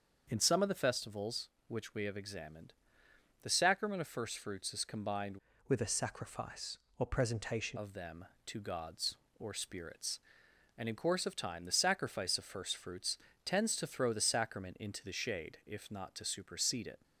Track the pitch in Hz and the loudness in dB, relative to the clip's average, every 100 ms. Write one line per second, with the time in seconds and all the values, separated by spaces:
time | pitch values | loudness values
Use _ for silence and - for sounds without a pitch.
0 | _ _ - 107 - 170 202 185 131 - | _ _ -4 4 6 6 4 4 2 2
1 | 117 104 104 120 - _ _ 113 - 110 | -4 -4 -4 -4 -8 _ _ -6 -4 -2
2 | 101 101 98 98 78 78 87 _ _ _ | -2 -4 -8 -8 -8 -12 -18 _ _ _
3 | - - _ _ - - 180 196 214 190 | -20 -20 _ _ 2 6 8 6 2 -2
4 | 151 - 113 - - 98 - 101 - 110 | -2 -2 -4 -4 -4 -4 -4 -4 -4 -2
5 | 101 101 101 98 _ _ - 131 110 - | 0 0 -2 -6 _ _ 0 2 4 2
6 | 127 - - - 117 - - - _ - | 0 -4 -8 -6 -8 -8 -8 -10 _ -2
7 | 131 - 117 117 - 113 - - 104 98 | 0 4 4 2 0 -2 -2 -4 -6 -8
8 | 85 80 90 - - 113 104 87 80 87 | -8 -10 -14 -16 -8 -6 -2 -4 -4 -4
9 | - - _ _ 107 - - 95 80 - | -4 -4 _ _ -6 -4 -4 -6 -8 -6
10 | - - - - - _ _ - 117 110 | -6 -6 -10 -20 -20 _ _ -4 -2 2
11 | 165 175 196 - 92 85 87 - 185 190 | 2 2 0 -2 -4 -4 2 4 4 4
12 | - - 95 - - 98 87 - - 90 | 0 0 2 0 0 -8 -4 -4 -4 -4
13 | - - - _ - 185 220 - 160 - | -4 -4 -10 _ 2 4 4 0 -2 2
14 | 123 107 - 120 110 104 92 - 107 - | 2 6 4 4 2 -2 -6 -6 -6 -6
15 | 98 - - 95 78 - - 104 - 98 | -6 -2 0 0 -4 -12 -10 -10 -6 -8
16 | 92 - 107 - 92 87 - 123 78 - | -8 -6 -4 -6 -8 0 0 0 -6 -12
17 | _ _ | _ _